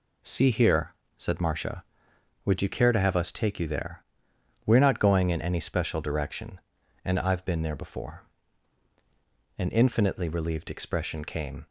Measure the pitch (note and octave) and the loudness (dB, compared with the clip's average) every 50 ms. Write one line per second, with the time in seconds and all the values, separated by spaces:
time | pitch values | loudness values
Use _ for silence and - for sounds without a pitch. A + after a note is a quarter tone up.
0 | _ _ _ _ _ - - - C3+ C3 A#2 - A#2+ G2 E2 D#2+ D#2 - _ _ | _ _ _ _ _ -2 2 4 4 2 4 4 4 6 6 4 2 -4 _ _
1 | _ _ _ _ - - E2+ - E2+ E2 D#2 - - - - F2 _ _ _ _ | _ _ _ _ -4 -4 -2 0 0 -2 -2 -2 -6 -6 -8 -8 _ _ _ _
2 | _ _ _ _ _ _ _ _ _ G2+ F#2+ - G2 F#2+ - - B2 A#2+ A2+ G#2 | _ _ _ _ _ _ _ _ _ 0 0 0 0 -4 0 2 2 4 4 4
3 | F#2+ G2 F2+ F2+ E2+ - - - A#2 G#2 - - E2+ D2 D2+ - - - E2+ - | 2 2 2 0 -2 -2 -4 -2 -4 -4 -2 -4 -4 -4 -4 -4 -6 -8 -10 -14
4 | _ _ _ _ _ _ _ _ _ _ _ _ _ - A2 B2+ C#3+ C#3 B2 - | _ _ _ _ _ _ _ _ _ _ _ _ _ 4 4 6 6 4 2 4
5 | - G2+ G2 F#2 F#2 F2+ E2+ D#2+ - F2 F2+ E2+ - - - F#2 E2 - - D#2+ | 4 4 4 4 4 2 0 0 0 -2 -2 0 -2 0 -2 -2 -2 0 -4 -4
6 | D2+ D2+ D2 D2+ D2 C#2+ - - - - - - _ _ _ _ _ _ _ _ | -4 -2 -2 -2 -2 -4 -6 -10 -10 -12 -14 -16 _ _ _ _ _ _ _ _
7 | _ F#2+ F#2 F2 - F#2 F#2 F2+ _ - E2+ E2 D#2+ D#2+ D2+ C2+ D2+ - - - | _ -2 -2 0 2 0 0 0 _ -4 -2 -2 -2 -2 -4 -6 -8 -10 -10 -10
8 | A1+ - E2 F2 _ _ _ _ _ _ _ _ _ _ _ _ _ _ _ _ | -10 -10 -12 -16 _ _ _ _ _ _ _ _ _ _ _ _ _ _ _ _
9 | _ _ _ _ _ _ _ _ _ _ _ - F#2+ F2 - A2 B2 B2+ - - | _ _ _ _ _ _ _ _ _ _ _ -4 -4 0 4 4 2 4 4 2
10 | G#2 G2 - - F2+ E2 D#2 E2+ D#2+ E2 D#2+ D#2+ - - D#2 - - - - E2+ | 0 0 0 -2 -4 -2 -2 -2 -2 -2 -2 -4 -6 -8 -8 -8 -6 -4 -2 -4
11 | D#2+ - - D#2 D2+ - - E2 D2+ C#2 C2+ D#2 C#2+ _ | -4 -4 -8 -8 -8 -6 -6 -6 -6 -6 -8 -12 -12 _